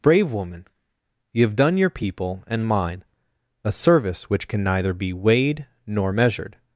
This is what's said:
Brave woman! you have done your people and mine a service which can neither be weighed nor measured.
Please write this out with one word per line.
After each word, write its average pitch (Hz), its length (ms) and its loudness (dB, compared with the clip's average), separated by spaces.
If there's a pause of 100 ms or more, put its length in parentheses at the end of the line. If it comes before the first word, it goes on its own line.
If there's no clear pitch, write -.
Brave 165 300 4
woman! 90 360 -8 (640)
you 117 100 4
have 107 120 2
done 151 220 2
your 190 120 2
people 92 580 -6
and 113 180 -2
mine 92 380 -2 (640)
a 107 60 2
service 120 580 2
which - 180 -2
can 104 160 -4
neither 95 300 0
be 92 180 -6
weighed 123 560 0 (180)
nor 101 280 -2
measured. 113 460 -2 (200)